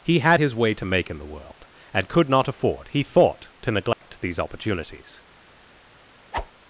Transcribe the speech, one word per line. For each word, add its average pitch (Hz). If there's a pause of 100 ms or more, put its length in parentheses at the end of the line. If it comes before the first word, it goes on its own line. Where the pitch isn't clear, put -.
He 165
had 160
his 143
way 113
to -
make 92
in 80
the 71
world, - (260)
and 98
could 170
not 131
afford, 110
he 143
thought, - (140)
to 123
neglect -
these 90
opportunities. - (1500)